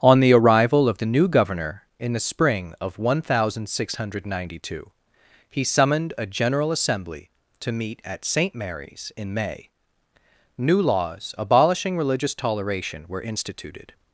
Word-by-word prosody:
On 130 0 +9
the 130 -1 +7
arrival 120 +3 +6
of 110 - -3
the 110 - -4
new 135 +11 +3
governor, 95 - 0 0.2
in 120 0 -4
the 115 - -2
spring 105 - 0
of 95 -1 -7
one 125 +8 0
thousand 110 -7 -1
six 110 - -3
hundred 105 -2 -7
ninety 90 -4 -7
two, - - -10 0.6
he 135 - -3
summoned 150 +5 +2
a 110 - -4
general 125 +10 0
assembly, 90 - -2 0.3
to - - -5
meet 115 -1 -6
at - - -10
Saint 175 +5 0
Mary's 90 - -10
in 100 -2 -8
May. 110 -1 -5 0.9
New 165 +10 +3
laws 90 - -2
abolishing 180 +2 +3
religious 135 -2 -1
toleration 100 - -4
were 95 +1 -7
instituted. 110 0 -8
115 Hz, 155 wpm, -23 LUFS, 100-135 Hz, 0.9 s, On